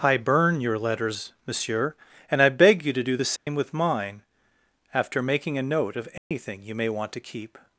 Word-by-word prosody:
I 135 -2 +5
burn 150 +6 +3
your 115 -3 -1
letters, 110 -1 -3
Monsieur, 125 +7 -2 0.4
and 150 -2 +4
I 140 - +9
beg 175 +6 +7
you 145 - 0
to 130 -1 -2
do 130 +1 -1
the 135 0 -2
same 145 - -3
with 140 0 -3
mine, 105 -12 -2 0.7
after 135 - -1
making 140 +3 -1
a - - -1
note 150 0 -2
of 115 - -7
anything 100 -2 -9
you 110 +1 -11
may 115 0 -2
want 110 -1 -5
to 120 - -9
keep." 115 -3 -13
130 Hz, 200 wpm, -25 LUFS, 110-145 Hz, 0.7 s, I